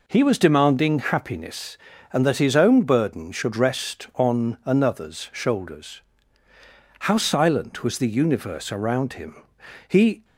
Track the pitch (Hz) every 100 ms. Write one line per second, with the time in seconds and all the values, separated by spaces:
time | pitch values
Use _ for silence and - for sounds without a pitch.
0 | _ 208 277 233 170 143 143 131 156 151
1 | - 160 - 82 82 - - - - -
2 | _ 127 135 131 139 139 196 262 170 123
3 | 104 - 80 - 123 110 127 - - -
4 | - - 123 120 117 120 - 135 135 -
5 | 80 82 - - 135 107 87 76 - -
6 | _ _ _ _ _ _ - _ _ _
7 | - 214 - 147 165 131 - - 120 -
8 | 123 107 160 117 104 78 - 101 110 127
9 | 131 - 78 - _ _ - - _ 185
10 | 226 185 _